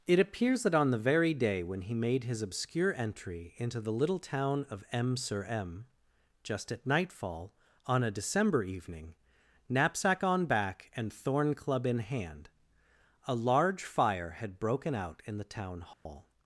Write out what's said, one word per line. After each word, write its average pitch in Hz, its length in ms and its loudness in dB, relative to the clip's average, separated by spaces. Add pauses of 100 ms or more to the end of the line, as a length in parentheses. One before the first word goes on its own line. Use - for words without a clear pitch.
It 175 120 6
appears 240 440 2
that 175 120 4
on 147 160 6
the 120 60 2
very 160 360 4
day 110 280 2
when 92 220 -4
he 104 100 -6
made 120 300 0
his 117 180 -4
obscure 165 540 -2
entry 92 600 -6
into 120 220 -4
the 110 140 -2
little 156 260 0
town 139 500 -2
of 101 220 -10
M. 123 240 0
sur 104 280 -4
M, 98 420 -6 (580)
just - 280 -6
at 117 160 -8
nightfall, 107 680 -2 (320)
on 127 180 2
a 117 60 0
December 139 540 2
evening, 85 520 -8 (540)
knapsack 165 540 2
on 185 240 2
back 101 480 0
and 110 180 -4
thorn 147 400 0
club 131 320 -2
in 120 140 2
hand, 95 500 -8 (760)
a 131 80 0
large 139 480 2
fire 92 480 0
had 95 280 -10
broken 131 360 0
out 90 300 -6
in 107 120 -6
the 104 60 -6
town 92 380 -8
hall. - 500 -16 (140)